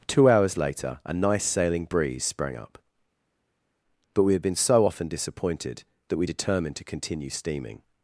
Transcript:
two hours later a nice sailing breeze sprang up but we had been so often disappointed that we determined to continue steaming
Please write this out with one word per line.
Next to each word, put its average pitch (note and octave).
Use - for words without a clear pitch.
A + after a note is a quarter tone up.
two C3+
hours G2+
later C#2
a -
nice G2
sailing E2+
breeze C#2+
sprang C#2
up G#1+
but G2+
we G2
had F#2
been F#2
so A#2
often E2+
disappointed D#2+
that F2+
we F2
determined E2
to -
continue D2+
steaming C2